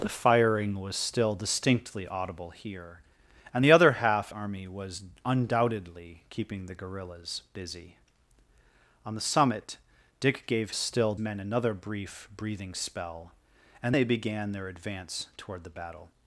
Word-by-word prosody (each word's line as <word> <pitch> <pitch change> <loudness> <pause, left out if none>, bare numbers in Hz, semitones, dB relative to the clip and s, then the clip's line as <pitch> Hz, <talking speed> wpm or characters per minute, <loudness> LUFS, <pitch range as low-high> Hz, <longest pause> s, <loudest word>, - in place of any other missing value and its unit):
The - - -2
firing 110 -4 +4
was 95 0 -7
still 110 -3 +1
distinctly 110 -1 0
audible 95 -2 -7
here, 85 -4 -14 0.5
and 125 +1 +2
the 145 +4 +10
other 165 -1 +11
half 105 -5 +1
army 100 -3 -9
was 95 0 -10 0.2
undoubtedly 110 -9 -1
keeping 100 -4 -8
the 90 - -12
guerrillas 90 -2 -9
busy. 90 -2 -11 1.1
On 105 - -7
the 110 - -6
summit 125 -7 +2 0.4
Dick 135 +1 +1
gave 110 -5 -1
still 110 -3 +1
men 105 -2 -4
another 115 +4 -1
brief 100 -2 -10
breathing 100 -4 -8
spell, 85 -1 -7 0.5
and 120 +3 +1
they 140 - +5
began 110 -4 -1
their 95 -1 -7
advance 95 -1 -8
toward 90 - -12
the 95 - -16
battle. 85 -1 -13
100 Hz, 135 wpm, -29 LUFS, 90-115 Hz, 1.1 s, other